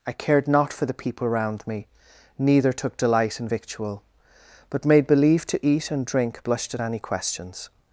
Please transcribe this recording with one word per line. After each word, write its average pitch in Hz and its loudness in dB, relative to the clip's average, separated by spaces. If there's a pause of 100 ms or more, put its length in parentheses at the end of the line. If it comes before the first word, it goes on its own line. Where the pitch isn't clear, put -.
I 123 -8
cared 143 2
not 147 2
for - -2
the 123 -4
people - -6
round 110 -2
me, 107 -8 (500)
neither 135 4
took - -6
delight 113 0
in 117 -8
victual; 107 -8 (680)
but 139 -4
made 147 6
believe 151 4
to - -4
eat 147 0
and 139 -2
drink 120 -2
blushed - -2
at 120 -6
any 113 -4
questions. - -8 (240)